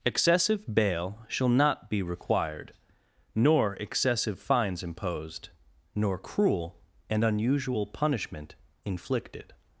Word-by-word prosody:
Excessive 180 - +3
bail 100 -1 +1
shall 130 +2 +1
not 140 -1 +3
be 105 -2 0
required, 85 -3 -3 0.6
nor 115 -4 +4
excessive 105 0 0
fines 100 -7 +1
imposed, 85 -3 -6 0.4
nor 105 -3 0
cruel 90 - -1 0.3
and 110 +1 +1
unusual 115 +1 +1
punishment 105 - -3 0.3
inflicted. 95 -4 -5
105 Hz, 100 wpm, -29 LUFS, 90-130 Hz, 0.6 s, nor